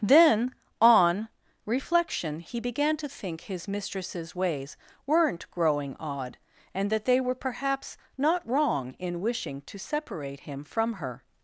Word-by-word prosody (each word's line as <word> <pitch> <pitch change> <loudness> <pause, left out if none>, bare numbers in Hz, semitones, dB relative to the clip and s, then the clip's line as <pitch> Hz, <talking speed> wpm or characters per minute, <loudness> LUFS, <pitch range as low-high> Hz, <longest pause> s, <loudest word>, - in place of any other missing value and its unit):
Then, 255 -1 +7 0.3
on, 215 -2 +7 0.4
reflection, 250 - 0
he 235 +8 -6
began 290 +6 +1
to 300 - -4
think 185 - -7
his 185 -1 -7
mistress's 190 -4 -5
ways 155 -7 -2 0.3
weren't 305 - +2
growing 145 -5 +1
odd, 140 -5 -5 0.4
and 195 +2 0
that 220 0 0
they 255 0 +5
were 255 0 0
perhaps 270 +2 -3 0.2
not 310 +1 +1
wrong 145 - +1
in 175 -1 -4
wishing 170 - -2
to 140 +8 -11
separate 160 - -5
him 140 0 -8
from 225 +8 -1
her. 130 - -7
200 Hz, 140 wpm, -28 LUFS, 160-255 Hz, 0.4 s, Then